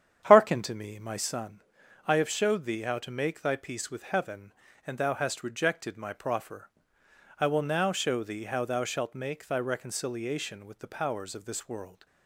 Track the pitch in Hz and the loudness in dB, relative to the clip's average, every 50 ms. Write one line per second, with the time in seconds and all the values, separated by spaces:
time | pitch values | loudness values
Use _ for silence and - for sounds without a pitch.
0 | _ _ _ _ - - 208 220 214 - 160 123 107 - 113 107 107 104 107 107 | _ _ _ _ 10 12 12 12 12 6 -4 -4 -2 -6 -8 -8 -8 -12 -12 -12
1 | 107 113 110 104 - - - 120 110 107 107 101 - _ _ - - - - - | -10 -8 -6 -4 -4 -4 -4 -6 -8 -8 -14 -20 -20 _ _ -20 -20 -20 -20 -8
2 | - - 156 156 156 - - - 208 208 214 196 139 120 113 110 110 120 123 120 | 0 2 4 4 4 2 2 2 2 2 2 0 -2 -4 -4 -2 -2 -2 -2 -4
3 | - 127 123 127 139 160 160 - - 147 135 135 - - 123 113 - - 131 113 | -4 -6 -4 -2 -2 -2 -2 -2 -2 -2 -2 -2 -4 -8 -8 -8 -6 -8 -8 -10
4 | - - - 190 - - 104 101 98 101 _ _ - - - - _ - 135 123 | -6 -2 -2 -2 -2 -2 -10 -12 -14 -20 _ _ -20 -20 -20 -12 _ -10 -4 0
5 | 139 143 135 - 147 131 - - - 120 117 - 160 165 165 - - 117 98 107 | 0 0 2 0 -2 -2 -2 -4 -6 -8 -2 0 0 0 0 0 -8 -10 -8 -6
6 | 107 104 101 _ - 131 120 110 - - 104 101 - - _ _ _ _ _ _ | -8 -8 -8 _ -2 0 0 0 -2 -8 -16 -16 -16 -20 _ _ _ _ _ _
7 | _ _ - - - - - - 151 147 147 151 151 147 156 170 185 196 180 - | _ _ -20 -20 -20 -20 -2 0 2 4 4 2 2 2 2 2 2 2 0 0
8 | - 151 127 120 110 101 107 107 110 104 131 127 123 123 127 123 123 - - 139 | 0 2 0 0 -2 -4 -6 -6 -6 -4 -2 -2 0 0 0 -2 0 -2 -2 -2
9 | 120 - - 131 131 135 151 151 - - 143 127 123 131 127 - - 127 - - | -4 -4 -6 -8 -6 -6 -6 -8 -6 -4 -2 -2 0 0 -2 -4 -4 -6 -6 -4
10 | - 131 120 117 113 123 143 151 - - 107 101 101 101 107 _ - - - - | -4 -4 -4 -4 -4 -4 -4 -4 -4 -6 -8 -12 -16 -16 -14 _ -14 -12 -6 -4
11 | 160 143 117 101 95 95 - 104 - 120 110 - - - 120 104 95 92 92 _ | -2 -2 -2 -4 -6 -8 -10 -10 -8 -6 -8 -8 -6 -8 -8 -8 -8 -12 -16 _
12 | - _ _ _ _ | -20 _ _ _ _